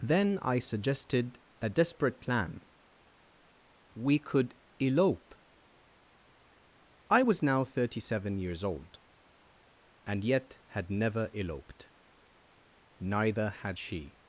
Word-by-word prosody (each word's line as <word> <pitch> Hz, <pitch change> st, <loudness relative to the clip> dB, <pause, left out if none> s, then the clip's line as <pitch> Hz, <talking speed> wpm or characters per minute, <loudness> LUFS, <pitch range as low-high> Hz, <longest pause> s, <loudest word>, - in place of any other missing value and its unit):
Then 195 Hz, +4 st, +3 dB
I 125 Hz, -1 st, +1 dB
suggested 125 Hz, +1 st, 0 dB, 0.2 s
a 110 Hz, -, 0 dB
desperate 155 Hz, -1 st, +2 dB
plan. 120 Hz, -9 st, -1 dB, 1.3 s
We 140 Hz, +6 st, +3 dB
could 135 Hz, -4 st, 0 dB, 0.2 s
elope! 135 Hz, +8 st, +3 dB, 1.7 s
I -, -, +8 dB
was 220 Hz, -9 st, +4 dB
now 135 Hz, -2 st, +4 dB
thirty 125 Hz, -3 st, -2 dB
seven 105 Hz, -4 st, -1 dB
years 90 Hz, -1 st, -5 dB
old, 90 Hz, -8 st, -6 dB, 1.1 s
and 100 Hz, 0 st, -3 dB
yet 130 Hz, +2 st, 0 dB
had 100 Hz, -2 st, -6 dB
never 110 Hz, +1 st, 0 dB
eloped. 95 Hz, -6 st, -8 dB, 1.1 s
Neither 105 Hz, +2 st, +1 dB
had 95 Hz, -1 st, -7 dB
she. 80 Hz, -8 st, -8 dB
115 Hz, 100 wpm, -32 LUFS, 100-135 Hz, 1.7 s, I